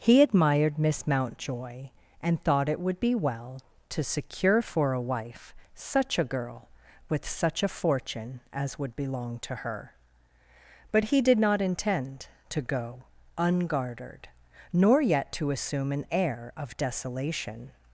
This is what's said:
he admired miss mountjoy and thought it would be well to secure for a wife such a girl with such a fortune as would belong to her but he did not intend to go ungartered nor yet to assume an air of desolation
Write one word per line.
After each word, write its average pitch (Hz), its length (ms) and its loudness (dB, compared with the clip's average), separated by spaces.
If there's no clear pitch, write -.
he 254 200 8
admired 151 560 4
miss 156 260 0
mountjoy 127 840 -4
and 170 200 0
thought 139 240 2
it 151 120 0
would 180 200 -2
be 240 140 2
well 131 480 -4
to 156 140 -2
secure 196 600 0
for 143 300 0
a 127 60 -2
wife 120 540 -6
such - 420 -2
a 170 60 2
girl 120 460 -6
with 151 160 -2
such - 380 -2
a 202 60 0
fortune 127 760 -4
as 139 280 -4
would 135 160 -6
belong 127 460 -4
to 127 160 -8
her 113 360 -8
but 214 160 4
he 277 140 4
did 247 180 6
not 208 220 2
intend 175 680 -2
to 147 140 -4
go 123 420 -6
ungartered 160 920 -2
nor 208 300 6
yet 165 320 2
to 143 160 -2
assume 139 420 -2
an 139 180 -4
air 123 460 -2
of 143 220 -10
desolation 127 960 -6